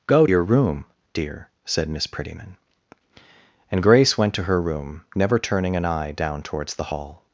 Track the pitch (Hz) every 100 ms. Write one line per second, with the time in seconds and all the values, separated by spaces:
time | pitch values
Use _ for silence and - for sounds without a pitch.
0 | - 143 156 90 87 123 113 71 - _
1 | _ - 73 76 82 _ - - 78 76
2 | - - 73 - 110 92 _ _ _ -
3 | _ - _ _ _ _ _ 95 95 120
4 | 131 - 104 101 90 92 85 76 71 78
5 | _ 95 98 117 - 98 92 90 87 80
6 | 76 78 80 73 - 76 76 - 76 76
7 | 73 78 _